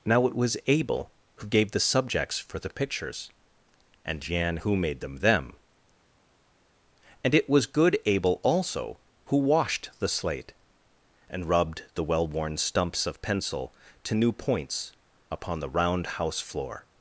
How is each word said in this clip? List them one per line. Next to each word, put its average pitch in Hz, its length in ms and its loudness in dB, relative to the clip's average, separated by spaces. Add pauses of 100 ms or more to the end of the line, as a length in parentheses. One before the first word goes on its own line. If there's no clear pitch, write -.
Now 117 220 4
it 120 100 0
was 120 300 0
Abel 135 460 0 (240)
who - 120 -12
gave 107 240 4
the 101 80 0
subjects - 600 0
for - 180 -10
the - 120 -6
pictures, - 600 -6 (760)
and 80 180 -6
Jan 85 360 -2
who 98 220 0
made 76 240 -2
them 67 180 -10
them, 85 360 0 (1700)
and 131 100 4
it 160 140 4
was 139 180 6
good 160 380 4
Abel 92 380 2
also 127 560 0 (260)
who 143 120 0
washed 139 520 2 (100)
the 98 80 0
slate, - 460 -4 (760)
and 87 200 -6
rubbed 85 340 2 (120)
the 85 100 0
well 82 220 2
worn 78 300 -4
stumps - 480 -2
of - 160 -6
pencil 90 540 -4 (300)
to 113 100 -2
new 113 160 4
points - 640 -4 (360)
upon 85 300 -6
the 69 100 -6
round 87 380 0
house 82 320 -4
floor. - 480 -8 (140)